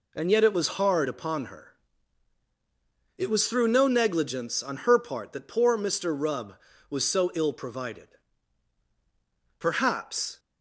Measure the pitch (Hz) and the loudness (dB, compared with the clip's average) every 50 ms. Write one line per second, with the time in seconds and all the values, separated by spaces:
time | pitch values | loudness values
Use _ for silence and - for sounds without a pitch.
0 | _ _ _ - 160 180 208 220 214 220 202 175 151 - - - 196 196 185 170 | _ _ _ -4 2 2 4 6 6 6 4 2 -2 -2 0 0 2 2 4 2
1 | 143 135 - - - 160 160 151 123 - - 76 - - _ _ _ _ _ _ | 0 0 -4 -6 -6 -4 -4 -4 -6 -8 -12 -18 -20 -20 _ _ _ _ _ _
2 | _ _ _ _ _ _ _ _ _ _ _ _ _ _ _ _ _ _ _ _ | _ _ _ _ _ _ _ _ _ _ _ _ _ _ _ _ _ _ _ _
3 | _ _ _ - - 233 220 208 - - 220 247 240 226 226 262 277 269 247 240 | _ _ _ -6 -2 0 2 0 0 2 2 0 2 4 4 4 4 4 4 2
4 | 233 220 175 165 147 123 123 127 120 117 - - - 139 135 131 - 240 240 240 | 2 2 2 0 -2 -2 -4 -8 -6 -6 -6 -6 -6 -6 -10 -4 4 4 4 4
5 | 240 - 135 117 101 - - 135 - - - 220 240 240 233 214 202 202 185 - | 4 -2 -8 -8 -8 -8 -12 -12 -12 -4 0 2 2 2 2 2 -2 -2 -4 -2
6 | - 170 151 139 147 151 147 127 110 101 95 _ _ _ _ - _ _ 143 139 | -2 -2 -2 -2 -2 -2 -2 -4 -6 -10 -16 _ _ _ _ -20 _ _ -4 -2
7 | - - - 190 180 175 180 165 156 151 131 - - 123 107 131 127 120 104 85 | 0 0 2 2 0 0 0 0 -2 -2 -2 -4 -10 -10 -8 -8 -8 -8 -10 -12
8 | - _ _ _ _ _ _ _ _ _ _ _ _ _ _ _ _ _ _ _ | -18 _ _ _ _ _ _ _ _ _ _ _ _ _ _ _ _ _ _ _
9 | _ _ _ _ _ _ _ _ _ _ _ _ - 165 160 - 254 254 165 110 | _ _ _ _ _ _ _ _ _ _ _ _ -2 -2 0 2 0 0 0 -2
10 | - - - - - - - - _ _ _ _ | -8 -8 -6 -6 -6 -6 -8 -14 _ _ _ _